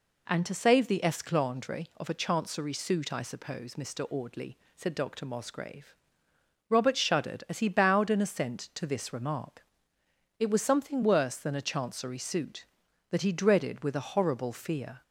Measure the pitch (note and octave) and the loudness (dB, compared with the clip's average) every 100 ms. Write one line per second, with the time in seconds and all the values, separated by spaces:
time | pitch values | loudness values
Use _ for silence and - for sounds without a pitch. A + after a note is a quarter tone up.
0 | _ _ - E3 F3+ F#3 A#3 B3+ A3 F#3+ | _ _ -2 0 0 2 6 6 6 2
1 | E3+ - - E3 C3 C3 - - E3 _ | 2 -2 0 0 2 -4 -6 -8 -8 _
2 | - E3 - E3+ - - D3 C#3+ - F3+ | -6 -4 0 0 0 -6 -6 -6 0 0
3 | C#3+ B2+ B2+ - - C3 B2 - C3 - | 0 -6 -6 -10 -10 -10 -8 -8 -8 -6
4 | C#3+ C#3 A#2+ - C3 - _ - F3+ D3+ | -4 -6 -6 -10 -10 -12 _ -6 -6 -2
5 | C3+ - C#3 A#2+ - - - - - _ | -4 -6 -8 -8 -10 -10 -12 -12 -20 _
6 | _ _ _ _ _ _ _ A3+ B3 C4 | _ _ _ _ _ _ _ 4 4 2
7 | - D#3 - - - F3 G#3+ F#3 F#3+ G3 | 2 2 2 -10 -8 -2 0 4 6 4
8 | G#3 G#3 G3+ - C3 A#2+ - - D#3 C#3 | 4 2 0 0 -4 -4 -12 -8 -4 -4
9 | - B2 C3 C#3+ - - _ _ _ _ | -4 -6 -4 -4 -6 -18 _ _ _ _
10 | _ _ _ _ A3+ G#3 - C#4 - C#4 | _ _ _ _ 2 2 4 2 2 0
11 | A3 F3+ C3 - D3+ C#3 - D3+ B2+ - | 4 4 4 -2 -4 -2 -2 -2 -4 -6
12 | B2+ B2+ - F3+ B2+ - - _ _ _ | -8 -8 -4 -4 -4 -10 -20 _ _ _
13 | _ F3 G3 E3+ G3 F#3+ C3 C3 D3 C#3 | _ 0 0 2 6 4 4 -4 -4 -4
14 | - - F3 B2 B2+ A2+ - D#3 A#2 C3+ | -2 0 2 0 -4 -6 -4 -4 -6 -14
15 | _ | _